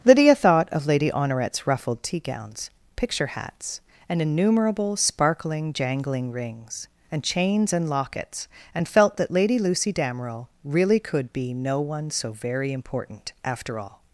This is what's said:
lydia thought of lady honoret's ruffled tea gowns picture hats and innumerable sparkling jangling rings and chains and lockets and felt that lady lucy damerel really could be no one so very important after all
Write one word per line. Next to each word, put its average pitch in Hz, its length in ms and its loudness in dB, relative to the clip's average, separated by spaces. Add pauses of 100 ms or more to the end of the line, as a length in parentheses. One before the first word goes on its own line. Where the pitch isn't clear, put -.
lydia 285 300 10
thought 170 380 4
of 147 160 -2
lady 147 240 2
honoret's 131 560 -2
ruffled 127 340 -2
tea - 180 -6
gowns 110 520 -10 (240)
picture - 320 -2
hats - 540 -10 (280)
and 175 100 0
innumerable 202 760 2
sparkling 156 800 0
jangling 131 580 -4
rings 113 560 -10 (240)
and 156 120 -4
chains 196 480 0
and 170 160 0
lockets - 600 -6 (260)
and 165 140 -2
felt - 320 6
that 180 120 -2
lady 214 300 2
lucy 185 320 0
damerel 123 560 -4 (160)
really 185 360 2
could 135 340 -4
be 127 200 -4
no 135 280 -2
one 151 300 -6
so 117 200 -6
very 127 400 -4
important 127 600 -8 (100)
after 123 340 -6
all 101 220 -12 (140)